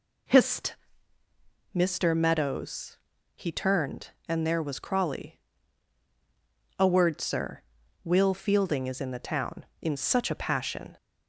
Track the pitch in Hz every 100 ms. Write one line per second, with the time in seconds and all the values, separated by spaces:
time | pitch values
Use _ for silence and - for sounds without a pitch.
0 | _ _ _ 254 - - - - _ -
1 | _ _ _ _ - _ _ 175 185 -
2 | 170 165 165 165 147 131 160 - - -
3 | _ _ _ _ 180 - 196 190 139 -
4 | - _ - 165 160 165 147 131 - 190
5 | 175 135 - _ _ _ _ _ _ _
6 | _ _ _ _ _ _ _ - 190 180
7 | 175 151 - 135 - - _ _ _ _
8 | 165 180 196 185 - 202 185 139 131 131
9 | 131 127 - 151 127 - - _ 160 143
10 | - 156 - - - 139 - - - 175
11 | _ _